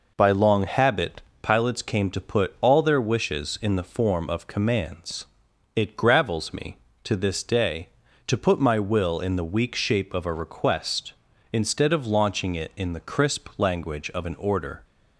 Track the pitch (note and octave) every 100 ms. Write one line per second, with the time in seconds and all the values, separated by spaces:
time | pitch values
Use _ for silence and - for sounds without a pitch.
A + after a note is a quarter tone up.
0 | _ - G2+ G2 G#2+ G2+ F#2+ - C3+ F#2+
1 | E2+ - - _ - A2 A#2+ A#2 - A2
2 | G2 F#2 - G#2+ F#2 - A#2+ D3 D#3 C#3+
3 | A2 A2+ - D2 D2+ - G#2+ F#2 F2 -
4 | A2 F2 E2 E2+ - - G#2+ A#2 D#2 -
5 | - - - _ _ _ _ - G#2 -
6 | A2+ C#3 B2+ E2 - - - - _ _
7 | - G2+ G2 F#2 - A#2+ G2+ D#2+ - _
8 | _ _ - A2+ - G3 C3 A2 G2+ A2
9 | F2+ E2 F#2 F2+ E2 G#2 A#2+ - - G#2
10 | F#2+ F#2 F2 D#2+ E2 - C#3 D#2+ - -
11 | - _ _ _ _ A#2 G#2 - D3+ D#3+
12 | A#2 G#2 G#2 - F#2+ E2+ D#2+ - F2+ E2
13 | - - C#3+ - - - G2+ F2 D#2+ D2+
14 | - F2+ F2 D2+ G2+ G2 D2 - - _
15 | _